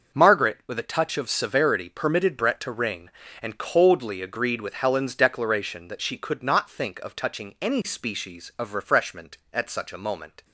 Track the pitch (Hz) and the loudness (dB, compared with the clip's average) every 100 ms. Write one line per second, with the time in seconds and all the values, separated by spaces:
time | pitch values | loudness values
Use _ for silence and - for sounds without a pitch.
0 | _ 131 180 185 117 - - 117 - - | _ 6 8 8 2 -2 -8 -8 -4 -2
1 | 160 - 120 - 113 135 151 104 87 - | -2 -4 -4 -4 0 2 4 2 -4 -2
2 | 151 170 185 135 117 - - 110 117 87 | 0 2 0 2 0 0 -8 -4 -4 -4
3 | 87 - - - 113 107 - 170 185 165 | -12 -20 -20 -10 -10 -8 0 6 6 6
4 | 117 92 92 - 123 120 101 - 131 135 | 0 -6 -6 -2 -2 -2 -6 0 2 2
5 | 135 - 127 - 113 107 98 87 87 101 | -2 2 2 2 0 0 -2 -10 -12 -8
6 | - 123 - 147 127 175 - - 120 - | -6 -6 -6 -4 0 0 0 -8 -8 -6
7 | - - 127 - 101 _ 208 269 - - | -12 -6 -6 -6 -12 _ -2 -2 -4 -6
8 | 123 98 98 85 - - 110 101 - 135 | -6 -6 -10 -14 -14 -8 -4 -4 4 2
9 | - 87 82 - _ 117 - - - 90 | 2 -14 -18 -20 _ -4 -4 -6 -8 -6
10 | 104 90 78 - _ | -6 -6 -10 -18 _